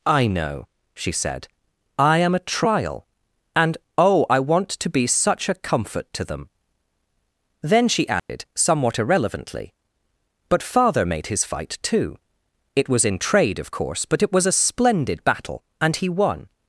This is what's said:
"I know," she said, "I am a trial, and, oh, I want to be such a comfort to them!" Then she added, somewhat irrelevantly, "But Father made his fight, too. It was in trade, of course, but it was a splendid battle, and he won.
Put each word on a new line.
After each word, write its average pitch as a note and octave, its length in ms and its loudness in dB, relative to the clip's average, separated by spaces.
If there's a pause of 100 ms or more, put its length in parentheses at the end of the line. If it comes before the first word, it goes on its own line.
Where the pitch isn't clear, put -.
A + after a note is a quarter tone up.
"I D3 200 4
know," D#2 420 -2 (280)
she - 160 -4
said, C2+ 360 -6 (500)
"I D3+ 200 4
am F3 160 2
a F3+ 120 -2
trial, A#2+ 600 -2 (500)
and, D#3+ 220 2 (200)
oh, F3+ 320 6
I C3 100 4
want D#3+ 300 0
to - 200 -6
be C3 160 0
such - 420 0
a F#3+ 80 -2
comfort - 580 -4
to F#2 120 -4
them!" C#2+ 240 -8 (1120)
Then A3+ 260 4
she - 220 0
added, - 360 -4 (100)
somewhat C#3+ 420 0
irrelevantly, G#2+ 760 -2 (760)
"But F3 140 2
Father G3 420 2
made E2 220 -4
his G#2 180 -2
fight, - 360 -8
too. C3 360 -2 (580)
It C#3 140 0
was B2 160 4
in G2 140 0
trade, B2 400 2
of D2 140 -10
course, - 340 -6
but - 180 0
it G3+ 80 0
was F#3 140 2
a F#3 160 0
splendid E3+ 640 0
battle, - 380 -2 (180)
and D#3 160 0
he F#3 140 -4
won. E3+ 400 -2 (200)